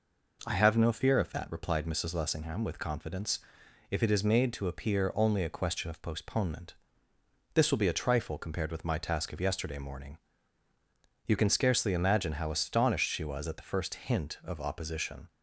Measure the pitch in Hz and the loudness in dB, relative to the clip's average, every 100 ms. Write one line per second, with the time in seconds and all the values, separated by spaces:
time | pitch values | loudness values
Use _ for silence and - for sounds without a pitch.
0 | _ _ _ _ - 90 107 110 117 - | _ _ _ _ -4 6 6 8 4 4
1 | 131 131 90 - - 82 - 80 78 80 | 2 4 2 -4 -6 -6 0 0 0 -2
2 | 85 85 78 78 78 87 101 - 82 73 | -2 -2 -2 -4 -4 -2 -4 -4 -4 -4
3 | 80 92 107 - - - - - _ 98 | -4 -6 -4 -6 -8 -20 -20 -20 _ 0
4 | 107 101 104 113 127 - 95 - 110 101 | 2 4 4 4 2 0 -4 -2 0 2
5 | 92 - 110 104 82 - 90 - 90 80 | 2 2 2 2 -2 -2 -2 -2 -6 -6
6 | - 76 - 113 92 78 87 - _ _ | -6 -8 -4 -2 -2 -4 -12 -20 _ _
7 | _ _ _ _ _ - 117 120 98 - | _ _ _ _ _ 2 4 2 2 2
8 | - 123 - 76 80 78 80 82 82 80 | 2 2 0 -8 -4 -4 -4 -4 -2 -2
9 | - 80 - 76 95 - 78 71 69 67 | -2 -2 -4 -2 -2 -2 -6 -6 -8 -8
10 | 67 78 _ _ _ _ _ _ _ _ | -12 -14 _ _ _ _ _ _ _ _
11 | _ _ - 104 104 - 127 120 107 87 | _ _ 0 2 4 4 2 2 2 2
12 | 90 104 85 73 80 78 - 113 127 90 | 4 2 2 -2 -2 -2 0 2 2 2
13 | - - 76 71 76 - - 98 - - | -2 -2 -4 -4 -6 -8 -4 -4 -4 -10
14 | - 110 76 - 82 82 73 - 80 78 | -2 -2 -2 -8 -8 -4 -4 -4 -6 -4
15 | - - - _ | -6 -8 -16 _